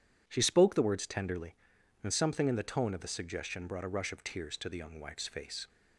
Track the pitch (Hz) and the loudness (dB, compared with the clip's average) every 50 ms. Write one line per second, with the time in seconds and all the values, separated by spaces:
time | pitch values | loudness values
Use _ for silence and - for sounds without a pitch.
0 | _ _ _ _ _ _ - 127 120 - - 175 185 202 - 170 120 104 101 92 | _ _ _ _ _ _ 0 2 2 6 10 10 8 10 8 4 4 4 2 0
1 | - - - - 98 92 90 87 82 85 - _ _ _ _ _ _ _ _ _ | -4 -4 -4 -4 -2 -2 -4 -4 -6 -10 -14 _ _ _ _ _ _ _ _ _
2 | - 104 - - 160 156 - - 147 139 123 107 101 - - 139 123 107 95 85 | -4 -2 0 2 2 2 2 2 2 2 2 0 -2 -2 -2 0 0 0 -2 -4
3 | - - - - 92 85 87 85 78 - - 95 87 87 98 90 90 92 95 98 | -6 -8 -8 -8 -6 -6 -6 -6 -6 -6 -8 -8 -6 -6 -6 -6 -6 -4 -2 -2
4 | 92 - 98 - _ - - 95 80 73 - - - 92 87 87 80 78 80 78 | -4 -4 -8 -8 _ -8 -8 -6 -6 -6 -8 -8 -8 -8 -6 -8 -10 -10 -12 -12
5 | 73 73 76 - - - - 80 71 - - - - - _ _ _ _ _ | -12 -12 -10 -10 -10 -8 -8 -10 -10 -8 -10 -10 -10 -12 _ _ _ _ _